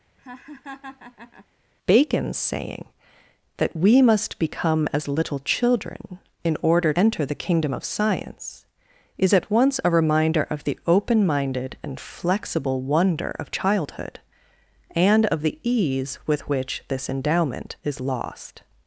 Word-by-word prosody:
Bacon's 295 - +3
saying - - -4 0.7
that - - -1
we 205 +11 +6
must 220 -3 +3
become 160 -1 0
as 145 0 -2
little 145 -1 -2
children 220 - -1 0.2
in 165 -2 0
order 165 -1 +3
enter 190 -6 +3
the 145 - -5
kingdom 160 -6 -1
of - - -7
science 210 0 -3 0.5
is 190 +1 +2
at 190 - +3
once 265 +5 +3
a 175 - +4
reminder 160 -1 +2
of 150 -1 -5
the 145 - -3
open 200 +4 +3
minded 135 -4 -2
and 135 -1 -8
flexible 165 -8 -3
wonder 160 +5 0
of - - -8
childhood 195 -6 -2 0.7
and 210 +6 +4
of 150 - -1
the 155 -1 -2
ease 145 - -1
with 150 -1 -1
which 135 -2 -3
this 135 -1 -4
endowment 150 +1 -1
is 145 -2 -4
lost. 130 -1 -6
160 Hz, 125 wpm, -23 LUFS, 145-195 Hz, 0.7 s, we